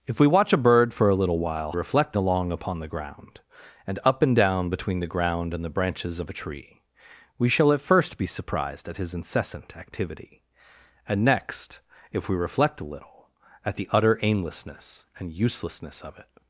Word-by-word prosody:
If 120 - -5
we 145 - +9
watch 200 +6 +5
a - - +7
bird 120 -2 +6
for 105 - +4
a 100 - +4
little 95 -3 +1
while 80 -2 -4
reflect 130 - 0
along 90 -2 +1
upon 85 0 -5
the 75 - -9
ground, 75 -3 -11 0.5
and 95 +1 -5
up 130 0 +3
and 135 -6 +4
down 95 -5 +3
between 95 0 -3
the 85 - -4
ground 85 0 -2
and 85 -1 -6
the 85 - -5
branches 90 0 -3
of 85 - -7
a - - -10
tree, 70 -3 -11 0.6
we 120 - +3
shall 145 +4 +5
at 145 -2 +2
first 180 +3 +3
be 95 - -3
surprised - - -6
at - - -10
his 90 -3 -6
incessant 85 - -4
activity, - - -10 0.6
and 100 0 -1
next, 135 +2 0 0.3
if 100 - -5
we 95 - 0
reflect 130 - 0
a - - -8
little, 75 -1 -16 0.3
at - - -4
the - - -5
utter 110 +2 +4
aimlessness 105 -7 -3
and 85 -3 -10
uselessness 115 +4 -3
of - - -15
it. - - -23
95 Hz, 190 wpm, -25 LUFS, 85-120 Hz, 0.6 s, we